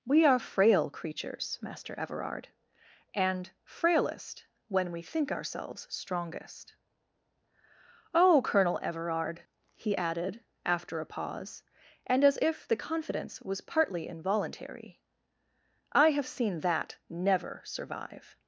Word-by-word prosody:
"We 305 +6 +6
are 260 -4 +7
frail 195 -8 +4
creatures, 155 +2 -6
Master - - -9
Everard, - - -5 0.6
and 185 -2 0
frailest 335 -1 0 0.2
when 190 -4 0
we 170 0 -7
think 305 - -2
ourselves - - -5
strongest. 175 -3 -6 1.4
Oh, 340 -3 +8
Colonel 190 -4 +3
Everard," 165 0 -3 0.3
he 210 -2 -1
added, 180 +5 -2 0.2
after 175 -2 0
a - - -6
pause, - - -7 0.4
and 255 +2 +3
as 280 -1 +7
if 320 0 0
the 230 - +2
confidence 320 +5 -4
was 195 0 -4
partly 255 - 0
involuntary, 190 +6 -4 0.9
"I 305 +2 +8
have 285 -3 -1
seen 210 -11 -2
that 170 -1 0
never 180 +2 0
survive!" - - -8
195 Hz, 115 wpm, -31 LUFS, 170-275 Hz, 1.4 s, Oh